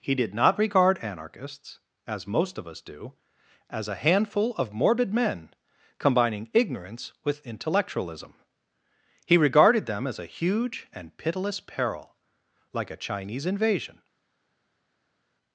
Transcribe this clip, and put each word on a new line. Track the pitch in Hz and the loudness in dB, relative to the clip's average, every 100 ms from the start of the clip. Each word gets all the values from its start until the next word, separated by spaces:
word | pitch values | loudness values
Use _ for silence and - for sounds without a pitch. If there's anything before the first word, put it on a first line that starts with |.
He | - | -2
did | 131 110 | 0 0
not | 107 139 - | 4 2 4
regard | 214 190 185 185 | 2 4 4 2
anarchists, | 110 87 80 - 139 - - - _ _ - | -6 -8 -12 -12 -14 -14 -18 -20 _ _ -8
as | 104 | -8
most | 101 117 185 - | -2 0 0 -6
of | 87 | -12
us | 80 | -14
do, | - 76 117 _ _ _ _ _ _ | -14 -12 -14 _ _ _ _ _ _
as | 113 104 | -6 -6
a | |
handful | 95 151 190 214 208 226 220 | 0 2 2 2 0 -2 -2
of | 113 | -4
morbid | 107 160 233 233 | 2 2 2 0
men, | 220 233 95 82 _ _ _ _ _ | 0 -2 -4 -12 _ _ _ _ _
combining | 143 123 120 104 110 | 2 4 2 -2 0
ignorance | 226 214 113 90 117 - _ | 0 2 -4 -8 -12 -14 _
with | 147 143 123 | -6 -6 -8
intellectualism. | 110 156 185 196 120 87 80 - _ _ _ _ _ _ _ _ _ - | -8 -2 0 0 -6 -6 -8 -14 _ _ _ _ _ _ _ _ _ 2
He | 170 | 4
regarded | 147 147 185 240 120 | 8 8 8 6 0
them | 104 131 | -4 -4
as | 104 | -6
a | 85 | -12
huge | - 170 208 240 - - | -2 0 0 -2 -8 -14
and | - 82 - | -14 -14 -6
pitiless | 160 185 196 202 | -4 -4 -6 -8
peril, | - - 120 82 - _ _ _ _ _ _ | -10 -2 -2 -2 -12 _ _ _ _ _ _
like | 117 110 | -6 -6
a | 80 | -8
Chinese | - 101 98 123 156 | -6 -6 -6 -6 -4
invasion. | 196 220 180 - - _ _ _ _ _ _ _ _ _ _ _ _ _ _ _ | 0 0 0 -4 -18 _ _ _ _ _ _ _ _ _ _ _ _ _ _ _